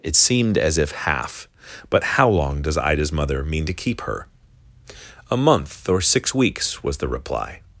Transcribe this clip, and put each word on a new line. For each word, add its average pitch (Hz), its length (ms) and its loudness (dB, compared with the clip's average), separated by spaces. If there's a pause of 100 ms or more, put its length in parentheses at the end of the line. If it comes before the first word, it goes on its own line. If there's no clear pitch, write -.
"It 82 120 -2
seemed 117 420 4
as 80 200 2
if 73 140 0
half. - 560 -4 (420)
But - 140 2
how 135 260 4
long 73 320 2
does 76 160 0
Ida's 73 340 0
mother 69 320 -2
mean 78 220 -2
to 90 80 -4
keep - 280 -4
her?" - 260 -8 (1000)
"A 120 80 2
month 127 500 0
or 92 140 2
six - 320 0
weeks," - 500 -2
was 69 140 -2
the 69 100 -6
reply. 62 520 -6 (200)